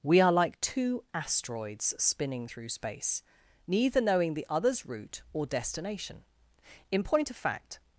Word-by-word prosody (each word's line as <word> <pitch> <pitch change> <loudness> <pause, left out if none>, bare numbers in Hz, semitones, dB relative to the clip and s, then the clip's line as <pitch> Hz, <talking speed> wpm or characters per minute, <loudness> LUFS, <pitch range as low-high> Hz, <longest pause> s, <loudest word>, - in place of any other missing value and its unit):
We 165 +6 +8
are 185 -1 +8
like 175 -1 +3
two 250 -2 0
asteroids 115 -9 -1
spinning 130 -5 +1
through 115 0 -11
space, - - -2 0.4
neither 245 +8 +3
knowing 180 -7 +3
the 150 - -5
other's 240 - +1
route 110 -5 -10
or 150 -1 -2
destination. 195 +7 -5 0.7
In 195 +1 +1
point 305 +1 +2
of 250 - -11
fact - - -5
175 Hz, 145 wpm, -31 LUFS, 135-225 Hz, 0.7 s, We